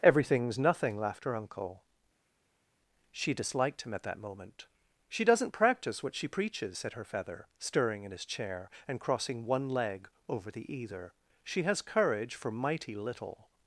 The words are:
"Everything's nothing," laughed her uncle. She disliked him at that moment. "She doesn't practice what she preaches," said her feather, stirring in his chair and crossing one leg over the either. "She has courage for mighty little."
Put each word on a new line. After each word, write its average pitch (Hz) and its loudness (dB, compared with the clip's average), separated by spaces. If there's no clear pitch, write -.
"Everything's 131 8
nothing," 131 2
laughed 104 -2
her 127 -2
uncle. 98 -8
She - -2
disliked 131 0
him 117 -6
at 101 -4
that 92 -6
moment. 98 -12
"She - -2
doesn't 233 6
practice - 2
what 135 -4
she - -4
preaches," 147 -4
said - -6
her 113 -10
feather, - -6
stirring 110 2
in 98 -8
his 90 -10
chair 95 -6
and 127 -4
crossing 120 -2
one 131 0
leg 107 -2
over 107 -4
the 113 -10
either. 98 -8
"She - -2
has 185 2
courage 123 2
for - -4
mighty 127 -4
little." 104 -8